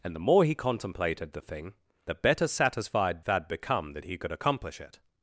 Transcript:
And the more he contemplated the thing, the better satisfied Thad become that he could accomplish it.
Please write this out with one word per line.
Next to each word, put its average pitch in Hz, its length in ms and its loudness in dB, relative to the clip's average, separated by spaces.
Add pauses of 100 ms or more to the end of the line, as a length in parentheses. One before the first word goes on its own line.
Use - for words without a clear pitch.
And 87 120 -6
the 80 40 -8
more 151 240 6
he 156 120 2
contemplated 90 760 -2
the - 80 -8
thing, 82 320 -10 (320)
the - 100 -4
better 151 320 2
satisfied 104 760 0
Thad 90 240 0
become 80 460 -4
that 73 120 -10
he 90 120 -8
could 82 140 -6
accomplish 110 480 -2
it. - 200 -18 (240)